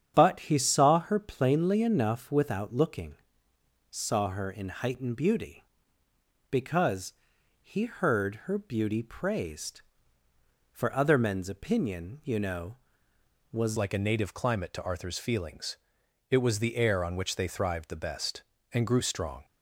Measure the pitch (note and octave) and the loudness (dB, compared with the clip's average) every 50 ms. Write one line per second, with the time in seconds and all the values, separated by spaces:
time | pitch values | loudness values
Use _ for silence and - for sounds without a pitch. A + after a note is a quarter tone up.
0 | _ _ _ D#3 D#3 F#3 - - - - D#3 C3+ C3 - - - C#3 C#3+ D#3+ E3+ | _ _ _ 8 8 8 6 -2 -2 0 0 2 2 2 4 6 8 8 8 6
1 | E3 - G#3 G#3 G#3 - - - C3+ B2+ C#3 D#3 E3+ F3+ G3+ G#3+ A3+ A#3 A3 D#3 | 4 0 -2 -2 -2 -6 -2 0 2 4 4 4 2 2 2 2 2 2 2 2
2 | A2+ G#2+ A2+ A#2+ - - C#3+ D3 C#3+ - G#2+ F#2+ G#2 G2 A#2 B2 D#3 D#3+ - - | 2 2 0 -2 -4 0 2 2 2 2 -2 -6 -6 -4 2 2 2 2 0 -10
3 | E2+ D2+ D2 _ _ _ _ _ _ _ _ _ _ _ _ _ _ _ - - | -10 -10 -14 _ _ _ _ _ _ _ _ _ _ _ _ _ _ _ -10 -8
4 | - - A#2+ G#2 G2+ G2 F#2+ G2+ G2 F#2+ F#2+ G#2+ G2 F#2 - - - B2 B2+ - | -4 0 0 2 2 0 -2 -4 -6 -6 -6 -6 -8 -8 -6 -4 -4 -4 -4 -4
5 | C3 B2 A#2 A#2+ C#3+ G3 A#3 - - - - - _ _ _ _ _ _ _ _ | -6 -6 -4 0 2 2 2 0 -4 -8 -14 -20 _ _ _ _ _ _ _ _
6 | _ _ _ _ _ _ _ _ _ _ - B2+ C3 - D3+ E3+ F3+ C3+ G2 F#2+ | _ _ _ _ _ _ _ _ _ _ -2 -2 -2 0 0 2 2 2 0 -2
7 | F#2 - _ _ _ _ _ _ _ _ _ _ _ - - F#3+ A3+ A#3 - - | -8 -14 _ _ _ _ _ _ _ _ _ _ _ -6 -4 -4 -4 -4 -4 -2
8 | F#3+ D#3+ A#2+ G#2 G2 G2 G#2+ A2 - - G3 G#3 G3+ _ A#2 A2 G#2+ G#2 G#2+ A2 | 0 2 2 2 0 -2 -4 -8 -6 -6 -6 -6 -4 _ -2 -2 0 0 0 -4
9 | A#2 - - - - F#3+ A3 F#3 F#2+ D#2+ D#2 D#2+ - - - - _ _ _ _ | -4 -6 -10 -4 -4 -2 -2 -2 -4 -6 -8 -10 -12 -12 -12 -14 _ _ _ _
10 | _ _ _ _ _ _ _ _ _ _ _ _ _ _ _ - B2 A#2+ - C3 | _ _ _ _ _ _ _ _ _ _ _ _ _ _ _ -4 -4 -2 0 0
11 | C#3+ D3+ D#3 B2+ A#2 G#2 G2 F#2+ F2 F#2+ G2 _ - - A3 A#3+ E3 A2 F#2 F2 | 4 4 4 4 4 0 0 -4 -6 -8 -10 _ -4 -2 -2 0 0 -2 -4 -8
12 | E2+ F2+ B2 D3+ _ C#3+ A#2+ G#2+ G2+ F#2+ F2+ F2 E2+ F#2 A#2+ _ _ _ _ _ | -10 -12 -14 -12 _ -4 -2 -2 -2 -2 -4 -6 -8 -10 -12 _ _ _ _ _
13 | _ _ _ _ _ _ _ _ _ _ - A2+ A2+ A2 A2 A2 G#2 F#2+ - G2 | _ _ _ _ _ _ _ _ _ _ -4 -2 -2 0 0 0 0 0 0 0
14 | G2+ G#2+ A2 G#2+ G#2 F2+ - - - B2 A#2 G2+ E2+ - - - - F#2 F2+ - | 2 2 2 0 0 -4 -4 -2 0 0 0 0 -2 -6 -8 -8 -4 -4 -6 -4
15 | - F2+ F2 - - - A#2 G#2 F2 D#2 - - - - - _ _ _ _ _ | -4 -8 -8 -6 -2 -2 -2 -2 -2 -6 -10 -10 -12 -12 -12 _ _ _ _ _
16 | _ _ _ _ _ _ C#3 C3 B2 B2 G#2+ G#2 A#2 A#2+ A2 A#2+ A#2+ A2 G2+ F#2 | _ _ _ _ _ _ 2 2 4 2 0 2 -2 -2 0 2 2 4 4 2
17 | F2 E2+ F2+ F#2 F#2+ - - - F#2+ F2 - - G2+ F2+ E2+ E2+ D#2+ - E2+ D#2+ | 0 -2 -2 -4 -4 -4 -2 -4 -4 -4 -2 -2 -2 -2 -2 -4 -6 -10 -10 -8
18 | F#2 E2 C#2+ - - - - - _ _ _ _ _ _ - A#2 A#2 G#2+ B2 B2+ | -6 -8 -6 -6 -8 -8 -8 -10 _ _ _ _ _ _ -2 -2 0 2 2 0
19 | A#2 - - - F2+ D2+ C2 B1+ - _ _ _ | 0 -2 -4 -4 -6 -6 -8 -12 -18 _ _ _